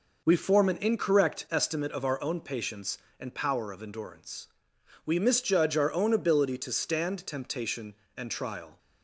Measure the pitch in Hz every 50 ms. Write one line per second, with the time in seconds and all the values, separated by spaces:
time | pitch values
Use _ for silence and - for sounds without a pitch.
0 | _ _ _ _ _ 160 180 160 - - 196 208 196 190 180 190 190 220 233 -
1 | - 196 196 202 180 156 - - - _ 170 156 - - - 151 147 147 - 139
2 | 127 131 131 - 143 147 175 170 - - 143 120 107 - 113 101 101 - - -
3 | _ _ _ _ 131 127 - - - 143 135 123 110 104 95 92 107 104 101 113
4 | 107 92 85 82 80 - - - - _ _ _ _ _ _ _ _ _ - -
5 | _ 151 165 175 190 240 240 - - - 196 175 156 156 135 151 143 139 - 170
6 | 202 226 226 202 143 170 156 147 143 131 127 120 - 131 117 - - - 160 156
7 | 165 180 196 180 - - 151 139 123 - - 131 117 110 - 117 110 104 104 _
8 | _ _ _ - 123 117 - - 139 113 104 90 82 80 78 _ _ _ _ _